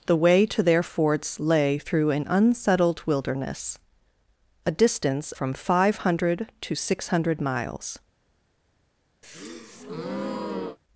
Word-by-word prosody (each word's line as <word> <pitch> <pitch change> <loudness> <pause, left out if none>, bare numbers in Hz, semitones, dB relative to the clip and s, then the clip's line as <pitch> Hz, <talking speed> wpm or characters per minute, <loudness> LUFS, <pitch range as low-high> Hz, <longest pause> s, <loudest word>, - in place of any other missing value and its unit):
The 175 - +5
way 175 +5 +6
to 215 +1 -1
their 170 -1 +5
forts 155 -4 -1
lay 150 -2 +2
through 155 0 0
an 145 0 -1
unsettled 190 -4 +3
wilderness, 135 -3 -3 0.9
a - - +1
distance 155 - +1
from 130 -1 -5
five 190 +7 +2
hundred 175 +5 -1
to 165 - -5
six 185 +5 -3
hundred 165 -3 0
miles. 130 -5 -5
170 Hz, 105 wpm, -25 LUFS, 150-185 Hz, 0.9 s, way